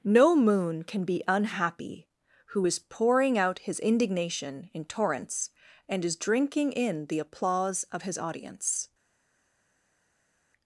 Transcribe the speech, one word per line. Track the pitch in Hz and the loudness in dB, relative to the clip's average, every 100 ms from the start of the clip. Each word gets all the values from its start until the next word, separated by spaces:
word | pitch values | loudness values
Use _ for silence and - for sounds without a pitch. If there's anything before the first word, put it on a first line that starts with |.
No | 202 220 302 | 6 6 8
moon | 330 220 202 175 160 | 8 6 4 0 -4
can | 165 214 | -4 -4
be | 180 175 - | -2 -2 2
unhappy | 190 214 202 170 - - - _ _ _ _ - | 0 0 0 -2 -2 -12 -12 _ _ _ _ -4
who | 208 | 0
is | 180 - | 0 -2
pouring | _ - 226 254 269 226 | _ 0 2 4 4 2
out | 185 185 | 0 -2
his | - - | -6 -2
indignation | 214 233 220 185 175 - 143 135 170 | 2 2 2 0 -4 -6 -8 -12 -12
in | 160 | -12
torrents | 156 - 202 131 - - - _ - - - | -10 -2 -2 -2 -6 -8 -8 _ -20 -20 -8
and | 196 | -4
is | 170 | -4
drinking | 165 - 233 277 294 285 | -4 0 0 2 0 -2
in | 240 240 160 147 | -2 -2 -4 -4
the | 156 | -6
applause | 151 - 190 185 190 185 - | -6 -4 -2 0 -2 -4 -8
of | 175 | -8
his | 185 170 | -8 -8
audience. | 165 - - - - - - _ _ _ _ _ _ _ _ _ _ _ _ _ _ _ _ _ | -8 -8 -14 -8 -6 -6 -8 _ _ _ _ _ _ _ _ _ _ _ _ _ _ _ _ _